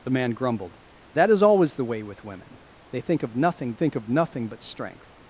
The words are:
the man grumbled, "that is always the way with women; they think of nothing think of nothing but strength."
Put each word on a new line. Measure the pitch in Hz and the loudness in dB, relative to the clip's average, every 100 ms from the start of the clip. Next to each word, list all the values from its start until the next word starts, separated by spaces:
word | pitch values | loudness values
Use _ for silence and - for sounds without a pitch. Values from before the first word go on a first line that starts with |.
the | 127 | -2
man | 131 123 | -2 -2
grumbled, | 113 127 113 90 - - - - | -2 -2 -4 -8 -16 -20 -20 -6
"that | 147 196 | 2 4
is | 208 | 6
always | 208 202 160 | 6 6 4
the | - | 0
way | 120 110 | -4 -4
with | 104 98 | -8 -12
women; | 107 92 - - - - - | -14 -14 -16 -20 -20 -20 -10
they | 127 | -8
think | - 160 | -2 -2
of | 127 | -2
nothing | 117 170 - 127 | 0 0 0 -8
think | 110 156 131 | -2 -2 -2
of | 107 | -2
nothing | 139 175 135 110 | 0 0 -4 -8
but | 113 | -10
strength." | - - 107 90 - - | -14 -12 -12 -12 -20 -20